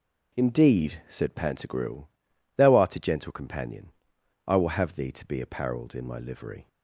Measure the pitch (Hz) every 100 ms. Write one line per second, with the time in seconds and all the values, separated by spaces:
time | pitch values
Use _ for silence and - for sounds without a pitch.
0 | _ _ _ - 123 117 156 101 76 -
1 | - - 73 - 78 67 - 64 60 64
2 | 71 _ _ _ _ - 139 120 92 85
3 | - 78 - - 67 67 60 50 50 _
4 | _ _ _ _ - 95 85 90 85 -
5 | 65 - - 69 60 - 65 60 58 62
6 | 62 60 60 64 58 - - _